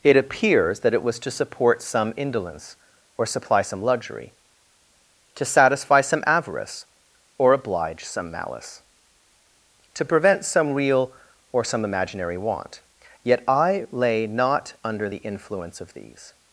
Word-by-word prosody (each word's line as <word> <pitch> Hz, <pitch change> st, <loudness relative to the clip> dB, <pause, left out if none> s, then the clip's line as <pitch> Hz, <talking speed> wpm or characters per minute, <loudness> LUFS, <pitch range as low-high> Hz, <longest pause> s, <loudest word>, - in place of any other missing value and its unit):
It 140 Hz, -1 st, +8 dB
appears 425 Hz, -, +2 dB
that -, -, +2 dB
it -, -, +1 dB
was 120 Hz, 0 st, -2 dB
to 130 Hz, +3 st, -7 dB
support 120 Hz, -1 st, +1 dB
some 110 Hz, +1 st, -2 dB
indolence, 100 Hz, -, -6 dB, 0.4 s
or -, -, 0 dB
supply -, -, +1 dB
some 95 Hz, -, -8 dB
luxury; 125 Hz, 0 st, -3 dB, 1.0 s
to -, -, -4 dB
satisfy 140 Hz, +1 st, +6 dB
some 140 Hz, -, -1 dB
avarice, -, -, -1 dB, 0.5 s
or 130 Hz, 0 st, +6 dB
oblige 80 Hz, -12 st, -3 dB
some 85 Hz, -2 st, -7 dB
malice; 85 Hz, -, -11 dB, 1.1 s
to -, -, -3 dB
prevent 195 Hz, +4 st, +4 dB
some 155 Hz, -7 st, +2 dB
real 135 Hz, -2 st, +1 dB, 0.4 s
or 125 Hz, -2 st, +1 dB
some 115 Hz, -1 st, -2 dB
imaginary 95 Hz, -3 st, -4 dB
want: 110 Hz, +4 st, -6 dB, 0.4 s
yet 125 Hz, 0 st, +2 dB
I 170 Hz, +9 st, +3 dB
lay 120 Hz, -3 st, 0 dB
not 125 Hz, +6 st, 0 dB
under 105 Hz, -2 st, -4 dB
the 100 Hz, 0 st, -8 dB
influence 100 Hz, -4 st, -10 dB
of -, -, -15 dB
these. -, -, -19 dB
125 Hz, 140 wpm, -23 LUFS, 105-140 Hz, 1.1 s, It